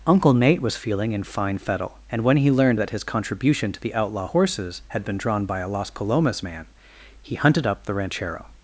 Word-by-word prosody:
Uncle 165 Hz, -4 st, +7 dB
Nate 130 Hz, +6 st, +5 dB
was 115 Hz, -, 0 dB
feeling 105 Hz, 0 st, -3 dB
in 105 Hz, -2 st, -3 dB
fine 100 Hz, 0 st, -4 dB
fettle, 95 Hz, -2 st, -5 dB
and 115 Hz, -1 st, -3 dB
when 130 Hz, +4 st, +5 dB
he 140 Hz, -1 st, +4 dB
learned 130 Hz, -4 st, +4 dB
that 105 Hz, -2 st, -2 dB
his 105 Hz, -, -5 dB
contribution 110 Hz, +1 st, -1 dB
to -, -, -13 dB
the 115 Hz, -, -5 dB
outlaw 105 Hz, -4 st, -2 dB
horses 105 Hz, -, 0 dB
had 110 Hz, -3 st, -4 dB
been 100 Hz, -1 st, -4 dB
drawn 105 Hz, -1 st, -1 dB
by 95 Hz, -1 st, -3 dB
a 90 Hz, 0 st, -5 dB
Las 100 Hz, 0 st, -4 dB
Palomas 120 Hz, +1 st, 0 dB
man, 80 Hz, -3 st, -10 dB, 0.6 s
he -, -, -7 dB
hunted 155 Hz, +2 st, +4 dB
up 100 Hz, -1 st, -2 dB
the 105 Hz, -, -4 dB
ranchero. 100 Hz, -2 st, -5 dB
110 Hz, 215 wpm, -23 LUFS, 100-130 Hz, 0.6 s, Uncle